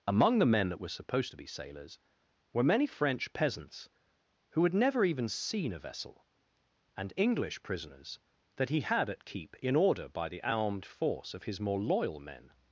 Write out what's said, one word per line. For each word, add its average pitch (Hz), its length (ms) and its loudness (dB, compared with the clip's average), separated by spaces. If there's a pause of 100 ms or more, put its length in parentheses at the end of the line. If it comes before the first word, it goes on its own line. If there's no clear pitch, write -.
Among 160 320 6
the 180 60 6
men 107 240 6
that 87 120 -4
were 85 80 -6
supposed - 420 -2
to - 40 -18
be - 100 -14
sailors 71 520 -12 (560)
were 120 100 4
many 226 220 6
French 139 480 -2
peasants 104 560 -4 (600)
who 170 140 2
had 170 100 4
never 247 300 4
even 131 240 2
seen 160 440 -2
a 82 60 -6
vessel - 460 -12 (720)
and 95 200 -6
English 185 460 0
prisoners 76 580 -8 (360)
that 127 140 -2
he 151 100 0
had 151 300 0
at - 140 -10
keep - 380 -10
in 127 140 0
order 139 320 2
by 82 200 -4
the 85 140 -8
armed 107 440 0
force - 480 -4
of - 100 -12
his 95 160 -6
more 101 200 0
loyal 113 400 -2
men. 71 300 -14 (220)